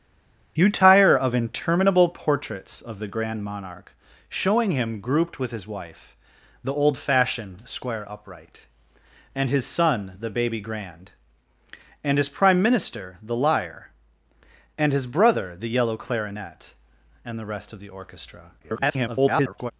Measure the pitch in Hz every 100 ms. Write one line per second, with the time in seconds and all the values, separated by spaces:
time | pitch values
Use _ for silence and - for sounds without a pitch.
0 | _ _ _ _ _ - 196 202 190 196
1 | 190 135 131 120 113 - - 170 196 180
2 | 175 - - 143 - 98 - - - 101
3 | 104 113 110 110 101 101 95 90 - _
4 | _ - _ - 185 226 220 135 113 110
5 | 110 147 165 - 127 117 101 101 85 -
6 | - _ _ _ _ _ 127 143 147 135
7 | - 131 123 - 101 92 123 - 127 113
8 | 101 104 - 85 80 - _ _ _ _
9 | _ - _ 135 139 135 123 - 165 117
10 | 95 95 110 104 120 113 104 110 95 80
11 | 92 _ _ _ _ _ _ - - _
12 | 143 143 143 - 196 180 208 247 - 110
13 | 92 90 107 120 143 135 87 - - _
14 | _ _ _ _ _ - _ - 151 139
15 | 127 139 233 127 92 87 113 120 117 113
16 | - 117 104 101 92 80 - _ _ _
17 | _ _ 120 113 107 104 - 98 98 95
18 | 92 90 - 87 85 _ - 110 - 135
19 | 117 120 135 123 143 - 120